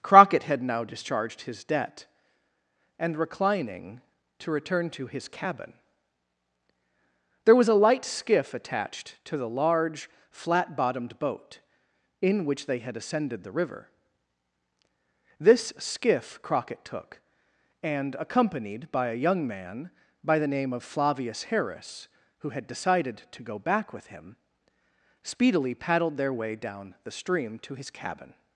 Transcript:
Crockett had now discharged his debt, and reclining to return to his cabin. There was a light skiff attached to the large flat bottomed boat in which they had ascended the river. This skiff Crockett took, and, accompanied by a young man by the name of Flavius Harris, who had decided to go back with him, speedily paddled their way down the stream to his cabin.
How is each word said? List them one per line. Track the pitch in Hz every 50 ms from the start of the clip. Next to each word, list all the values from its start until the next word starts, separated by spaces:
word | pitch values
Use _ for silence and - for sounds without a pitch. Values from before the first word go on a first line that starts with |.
| -
Crockett | - 202 196 202 196 180 156 -
had | - 147 123 127
now | 127 117 117 117
discharged | 110 117 - - - 139 110 110 113 - -
his | - 127 117 - -
debt, | - 156 143 117 - _ - - _ _ _ _ _ _ _ _ _ _ _ _ _ _ _ _ _ _
and | - 165 170 160
reclining | 151 160 156 - - 196 196 208 190 123 107 92 90 92 92 110 127 _ _ _ _ _ _ _ _
to | - 170
return | 156 143 147 - 185 175 170 165
to | - - 131
his | 110 113 135 -
cabin. | - - - 202 190 160 - - - - _ _ _ _ _ _ _ _ _ _ _ _ _ _ _ _ _ _ _ _ _ _ _ _ _ _ _ _ _ _ _ _ _ _
There | 220 233
was | 254 233
a | 214 220
light | 202 208 220 262 262 -
skiff | - - - - - 214 160 135 - -
attached | 117 - - 131 110 101 - - - - - - _ _
to | - 165
the | 143 127 113
large | 117 131 147 165 170 160 160 165 156 143 - - _ _ _ _
flat | _ - - 170 170 175 180 - 156
bottomed | 131 135 123 123 127 120 120 - _
boat | 151 139 110 - - _ - - _ _ _ _ _ _ _ _ _ _ _ _
in | - 185 208 208 170
which | 143 143 143 -
they | - 131 123
had | 110 127 110
ascended | 113 - - - 151 151 135 120 98 87
the | 98
river. | 101 156 175 127 101 - - _ _ _ _ _ _ _ _ _ _ _ _ _ _ _ _ _ _ _ _ _ _ _ _ _ _ _ _ _ _ _
This | 151 196 247 233 - - -
skiff | - - - - - - 240 175 127 - - - -
Crockett | - - - 127 - - 117 - _
took, | - - 92 - _ - - _ _ _ _ _ _ _ _ _ _ _ _
and, | - 160 147 139 139 139 131 -
accompanied | 156 - - 247 247 196 175 135 110 101 101 113 160 -
by | - 131 127 120
a | 113 120
young | 135 170 196 180 151
man | 120 104 95 92 87 101 120 160 180 _ _ _ _ _ _ -
by | - 156 156
the | 151
name | 143 139 139 135 131
of | 123 120 -
Flavius | - - 147 143 147 143 131 127 117 110 - -
Harris, | - 226 214 147 98 82 - - - - - - _ _ _ _ _ _ _
who | - 147
had | - 139 110
decided | - 151 - - 185 185 180 151 131 110 - - _
to | - - 120
go | 110 107 104
back | - 160 190 220 208 -
with | - 98 -
him, | - 107 78 78 90 120 _ _ _ _ _ _ _ _ _ _ _ _ _ _ _ _ _ _
speedily | - - _ 247 254 196 165 135 127 123
paddled | - - - 170 170 170 165 151
their | 139 139 135 131
way | 117 110 110 110
down | 110 120 107 101 101 98 95 98 _ _
the | 110
stream | - - - - 185 170 123 107 110 117
to | - - 143
his | 127 135 -
cabin. | - - - 92 85 - - - - _ _ _ _